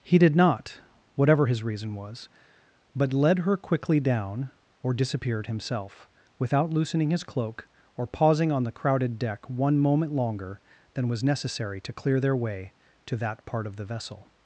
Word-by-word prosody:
He 180 - +6
did 170 -3 +7
not, 175 -9 +4 0.4
whatever 150 +1 +6
his 125 -4 0
reason 110 -1 -5
was, 105 +4 -12 0.7
but 135 0 +1
led 150 +7 +5
her 195 +3 +2
quickly 165 -4 +1
down 125 -2 -2 0.3
or 125 - 0
disappeared 125 -4 -2
himself, 110 -2 -7 0.3
without 140 +5 +1
loosening 160 0 +1
his 175 0 0
cloak, 120 -10 -6 0.3
or 125 0 -4
pausing 155 +4 +3
on 135 -3 +1
the 115 - -3
crowded 130 -3 0
deck 115 0 -5
one 135 +3 +2
moment 145 +2 +3
longer 105 -8 -3 0.4
than 125 -2 -1
was 120 -1 -3
necessary 120 -7 -2
to - - -10
clear 135 -2 0
their 135 0 +2
way 105 -6 -5 0.3
to - - -4
that 110 0 -5
part 110 -2 -5
of 100 - -11
the 105 0 -9
vessel. 115 +2 -10
130 Hz, 170 wpm, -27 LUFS, 110-145 Hz, 0.7 s, did